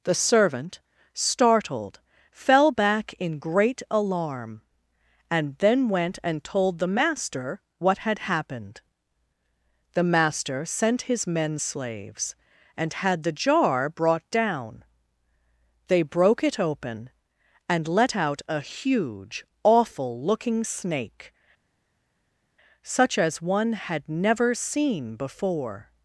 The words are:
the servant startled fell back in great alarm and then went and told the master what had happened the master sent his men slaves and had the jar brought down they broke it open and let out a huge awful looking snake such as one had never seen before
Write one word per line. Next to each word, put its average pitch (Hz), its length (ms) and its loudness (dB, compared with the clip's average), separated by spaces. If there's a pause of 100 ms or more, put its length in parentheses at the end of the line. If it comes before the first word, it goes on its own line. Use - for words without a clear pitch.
the 180 120 2
servant 175 640 2 (340)
startled 170 840 2 (320)
fell 285 400 6
back 214 440 0
in 165 240 -4
great 202 520 2
alarm 156 720 -2 (680)
and 151 280 0
then 240 320 4
went 180 340 0
and 160 200 -4
told 190 360 0
the 175 80 0
master 196 760 -2 (180)
what 190 200 4
had 214 200 -2
happened 131 640 -6 (1120)
the 175 100 2
master 160 600 0
sent 226 380 -2
his - 240 -4
men 156 320 -2
slaves 110 760 -8 (400)
and 160 180 -4
had 180 300 0
the 170 80 0
jar 156 580 2
brought 165 400 0
down 175 540 -4 (1040)
they 180 160 4
broke 180 400 4
it 285 160 0
open 127 500 -4 (580)
and 165 200 0
let 220 280 2
out 147 320 -2
a 156 120 -2
huge 123 840 -4 (180)
awful 147 580 2
looking 226 420 -2
snake - 680 -6 (1500)
such - 340 0
as 165 240 0
one 202 320 0
had 170 340 -6
never 220 460 0
seen 185 640 -4
before 135 720 -6 (140)